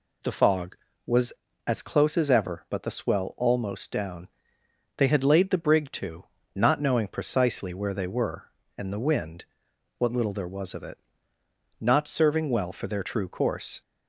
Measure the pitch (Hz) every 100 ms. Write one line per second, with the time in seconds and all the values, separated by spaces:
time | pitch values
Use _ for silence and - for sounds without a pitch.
0 | _ _ 127 - 113 92 90 - _ _
1 | - 123 120 - _ _ - - - 151
2 | 151 - 143 120 101 85 _ 101 - -
3 | - 101 92 - 123 123 107 104 - 117
4 | 101 87 90 _ _ _ _ _ _ -
5 | 135 143 135 160 190 175 147 156 147 -
6 | 87 82 - _ _ 92 117 151 143 123
7 | 104 - - 131 127 - 92 90 101 98
8 | 92 113 101 80 - _ _ - 95 104
9 | 135 131 80 82 - _ _ _ _ _
10 | 120 123 110 101 90 98 95 87 85 -
11 | _ _ _ _ _ _ _ _ 113 135
12 | - - 156 156 156 117 90 - 98 101
13 | - 113 92 - 131 82 - - _ _